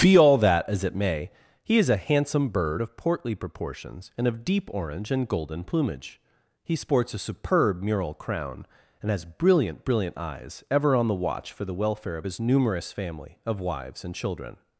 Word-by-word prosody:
Be 185 +1 +11
all 145 -4 +10
that 90 -6 +5
as 100 -2 -2
it 95 - -2
may, 95 -6 -1 0.3
he 225 - +4
is 215 - +5
a 100 - +2
handsome 145 -1 +2
bird 85 -5 -1
of 115 0 -5
portly 130 -7 -1
proportions 90 -1 -10
and 120 +1 +2
of 115 -1 -6
deep 195 +2 0
orange 95 - -5
and 130 -2 +1
golden 80 0 -4
plumage. 120 - -3 0.4
He 165 - -1
sports 125 -5 +1
a 105 - -5
superb 95 -1 +1
mural 100 -7 -1
crown - - -6 0.4
and 105 - -2
has 95 -5 -2
brilliant 165 - +3
brilliant 110 -9 0
eyes 80 -5 -9
ever 145 -1 +4
on 120 -2 +3
the 105 - +1
watch 90 -1 -4
for 100 - -7
the 95 - -6
welfare 105 -1 -2
of 80 +4 -6
his 95 +1 -5
numerous 115 -6 +1
family 85 -6 -8
of 110 -4 -3
wives 85 -7 -6
and 90 - -7
children. - - -6
105 Hz, 190 wpm, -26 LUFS, 90-130 Hz, 0.4 s, Be